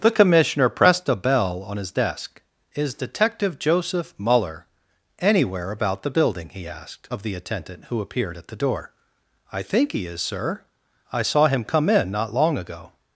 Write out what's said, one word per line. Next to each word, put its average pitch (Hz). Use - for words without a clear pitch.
The 226
commissioner 170
pressed 180
a 123
bell 98
on 101
his 98
desk. -
"Is 147
Detective 196
Joseph 170
Muller 101
anywhere 110
about 104
the 143
building?" 107
he 90
asked 80
of 113
the 101
attendant 90
who 117
appeared 95
at 85
the -
door. 107
"I 101
think 269
he 95
is, 85
sir. 117
I 120
saw 151
him 131
come 151
in 175
not 104
long 147
ago." 85